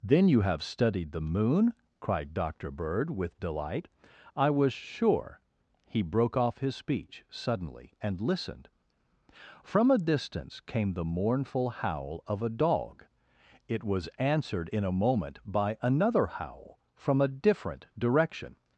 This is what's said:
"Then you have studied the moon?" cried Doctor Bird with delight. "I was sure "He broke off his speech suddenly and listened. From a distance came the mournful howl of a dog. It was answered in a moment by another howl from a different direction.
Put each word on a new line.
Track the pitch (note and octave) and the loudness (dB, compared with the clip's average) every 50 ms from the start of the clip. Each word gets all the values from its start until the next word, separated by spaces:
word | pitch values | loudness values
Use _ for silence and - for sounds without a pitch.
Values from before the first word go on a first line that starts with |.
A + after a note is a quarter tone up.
| - | 4
"Then | F#2+ C3+ F3 G3 | 6 6 6 8
you | F#3+ D3 A2+ | 6 6 6
have | F#2+ F#2+ E2+ D2+ - | 4 4 0 -2 -4
studied | - - - B2 A2+ G2 F#2+ E2+ D#2 | -10 -2 2 2 2 2 0 -4 -4
the | - E2 | -4 -4
moon?" | D#2 D#2 E2 G2+ G#2+ A#2 C#3+ F#3+ A3+ A#3 - _ _ _ _ _ | -2 0 0 2 2 4 4 4 4 2 0 _ _ _ _ _
cried | - - G2 D#2+ D2 D2 D#2+ | -4 -2 -2 -2 -4 -6 -4
Doctor | G2 E2+ D2+ - _ - D#2+ | -4 -4 -4 -6 _ -10 -10
Bird | C#2+ D2+ E2+ D#2 E2+ G#2 C#3+ E3 | -6 -6 -4 -2 -2 -2 -2 -4
with | D#3 F#2 F2+ E2 _ _ | -2 -4 -4 -4 _ _
delight. | - E2+ D2+ D2+ D2 D2+ F#2 D3+ - - _ _ - - - - - - _ | -6 -4 -4 -4 -4 -4 -6 -8 -8 -10 _ _ -20 -20 -20 -20 -20 -12 _
"I | - C#3 D3+ | 0 2 2
was | D3 C#3+ C#3+ C3+ A#2+ | 4 4 2 2 0
sure | - - - - - A3+ A3 E3 D#2+ - - - _ _ _ _ _ _ _ _ _ _ | -4 -14 -16 -6 0 2 2 2 2 -2 -8 -18 _ _ _ _ _ _ _ _ _ _
"He | _ - A#2 | _ -2 -2
broke | G2 D#2 E2 A2 A#2+ A#2 - | -2 0 2 2 2 2 2
off | B2+ B2 A#2 - | 0 0 0 -2
his | - C3+ C3+ | -4 -6 -6
speech | A#2+ - - - D3 G#2 - _ - - _ _ | -6 -6 -6 -4 -4 -4 -4 _ -20 -20 _ _
suddenly | - - - C3 A#2 G2 F2+ D#2 B1 A#1+ - - _ _ | -16 -8 -4 -4 -2 -2 -4 -10 -10 -14 -20 -20 _ _
and | - G#2+ F#2+ F2 | -4 -4 -4 -2
listened. | G#2+ C#3+ F#3 F3 - - - C2 C2 - _ _ _ _ _ _ _ _ _ _ _ _ _ - - - - - | -2 -2 -2 -2 -4 -10 -12 -12 -16 -20 _ _ _ _ _ _ _ _ _ _ _ _ _ -20 -20 -20 -20 -20
From | _ - - G3+ A#3 C4 | _ 2 4 4 6 6
a | C4+ | 4
distance | A3+ E3 E3 D#3 C#3 - - - D#2 C2+ - - - | 4 4 2 2 2 0 -4 -8 -8 -8 -8 -16 -18
came | _ - - A2+ G#2 G2 | _ -4 -2 0 0 2
the | F2 F2 E2 | 0 0 -2
mournful | E2 E2 F2 G2 A2+ B2 C3+ C3+ - - C3 B2+ B2 | 0 0 0 2 2 0 0 -2 -2 -2 -2 -2 -2
howl | A2+ - - G2+ D#2+ C#2+ C#2 C#2 D#2+ - _ | -4 -4 -4 -2 -2 -4 -6 -8 -8 -10 _
of | - G#2 G2 | -4 -4 -2
a | A2+ A2+ | -2 -4
dog. | A2+ A2+ D3+ E3+ D#3 D#2+ A#1+ A1+ - - - _ _ _ _ _ _ _ _ - - _ _ - | 0 0 2 2 2 0 -2 -6 -14 -20 -20 _ _ _ _ _ _ _ _ -20 -20 _ _ -4
It | A2+ G#2+ | -4 -2
was | A#2 G2+ G2 F#2+ E2+ - _ - | 0 0 0 0 -2 -4 _ -2
answered | B2+ C#3 D3+ D#3 C3+ - - F2+ D#2+ - | 0 0 2 0 0 -2 -4 -4 -4 -2
in | - G#2+ G2+ | -2 -2 0
a | F#2+ | 0
moment | F2+ F#2 G2+ B2 C3 A2 D#2 D2 - - _ | 0 2 2 2 2 0 -2 -4 -10 -14 _
by | G#2 F#2 G#2 G2+ G2+ A2 _ | -4 -2 0 0 0 -2 _
another | - B2 C3 D3+ G3 A#3 A#3 G3+ A2+ | 0 0 2 2 2 2 2 2 0
howl | - - - E2+ C#2 - - - - - _ _ _ _ | 0 -4 -8 -10 -10 -10 -16 -18 -20 -20 _ _ _ _
from | _ - - C#3 C3+ | _ 0 2 2 4
a | C#3 C#3 | 2 2
different | C3+ C3+ - G#3 G3 - - F#2 C#2+ C2+ - _ _ | 0 2 2 2 2 2 -2 -6 -6 -8 -14 _ _
direction. | G#2+ A#2+ A#2+ B2+ D3+ D#3+ D#3 - - - B1+ - _ _ _ _ | -2 0 2 4 4 2 0 -4 -12 -14 -14 -14 _ _ _ _